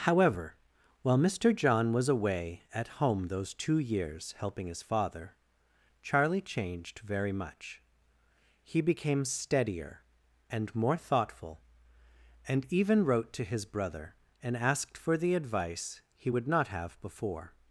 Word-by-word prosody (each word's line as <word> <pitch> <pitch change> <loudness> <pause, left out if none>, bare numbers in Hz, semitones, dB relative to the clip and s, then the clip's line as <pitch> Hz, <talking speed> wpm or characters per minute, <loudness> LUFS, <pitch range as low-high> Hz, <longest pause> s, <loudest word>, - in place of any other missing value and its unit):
However, 170 - +4 0.5
while 130 0 +5
Mister 190 +8 +5
John 115 - +4
was 125 +3 +2
away 95 -9 0
at 115 +1 -6
home 105 -11 +2
those 95 0 -4
two 155 - +1
years 95 - -3
helping 100 -2 -6
his 85 0 -8
father, 95 -7 -3 0.6
Charlie 150 +7 +3
changed 90 - -6
very 100 -2 -2
much. 95 -6 -9 0.8
He 165 - 0
became 150 -4 +1
steadier 110 - -1 0.5
and 110 -2 -4
more 115 +8 +3
thoughtful, 80 - -1 0.9
and 135 0 +1
even 205 +3 +5
wrote 115 -5 +2
to 125 - -3
his 110 -3 -4
brother, 95 -8 -6 0.3
and 120 0 -2
asked 135 +4 +1
for 165 0 +1
the 175 +2 +2
advice 105 - -3 0.2
he 130 - -3
would 125 0 0
not 165 -2 +4
have 85 -3 -8
before. - - -7
115 Hz, 135 wpm, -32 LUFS, 95-145 Hz, 0.9 s, while